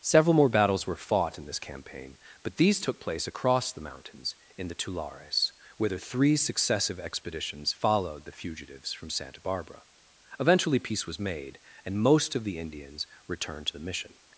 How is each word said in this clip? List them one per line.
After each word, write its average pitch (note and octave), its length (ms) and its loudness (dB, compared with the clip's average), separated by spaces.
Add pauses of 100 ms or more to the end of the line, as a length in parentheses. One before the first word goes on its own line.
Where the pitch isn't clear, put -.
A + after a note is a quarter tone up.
Several D#3+ 300 6
more D3 160 8
battles G2+ 380 4
were F2 80 -2
fought F2 420 0
in D2 80 -10
this C#2+ 140 -8
campaign, C2+ 580 -14 (240)
but - 140 -6
these F#3+ 260 4
took - 180 -2
place E2 280 -4
across B2+ 440 0
the D#2 140 -12
mountains - 500 -10 (220)
in F#2 100 -6
the E2+ 60 -6
tulares, D2 800 -4 (240)
whither F#2+ 220 0
three C#3 360 2
successive - 640 0
expeditions D#2+ 720 -6
followed F2+ 540 0
the - 60 -12
fugitives D2 600 -10
from - 180 -12
Santa - 280 -8
Barbara. F#2 440 -6 (560)
Eventually D#3 400 4
peace - 260 -4
was E2 140 -8
made, D#2 400 -6 (260)
and G2 140 -2
most C#3+ 340 6
of A#2+ 100 -2
the G2 140 -4
Indians D2+ 480 -8 (220)
returned D2+ 400 -6
to - 80 -6
the D2 120 -10
mission. - 340 -8 (180)